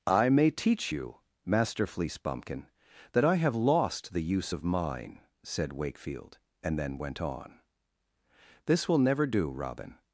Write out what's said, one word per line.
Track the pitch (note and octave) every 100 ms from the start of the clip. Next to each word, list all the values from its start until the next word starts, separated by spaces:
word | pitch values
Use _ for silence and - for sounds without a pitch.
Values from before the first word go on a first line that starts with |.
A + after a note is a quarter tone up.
| -
"I | F#2+ B2
may | C#3 D#3
teach | D3+ A3 A#3 -
you, | D2+ B1 - _ _
Master | - G#2+ A2+ -
Fleecebumpkin, | G#2 - D#2+ - - C2 - C2+ - _ _ - -
that | A#2+
I | D3 F3+
have | D#3+
lost | A2+ B2 E3 B2 - -
the | F2
use | D#2+ F#2+ -
of | E2+
mine," | F2 F2+ E2 B1 G#1+ - _ _
said | - - D2
Wakefield, | C#2 D2 - - C2 - - _ _
and | E2 D#2
then | C#2+ C#2
went | D2 C#2
on: | D#2+ B1 - - _ _ _ _ _ _ _ _ - _
"This | - E3 -
will | D#3+
never | C3 C#3 D3
do, | A2 D#2
Robin. | C2 C2 A1+ G1+ - _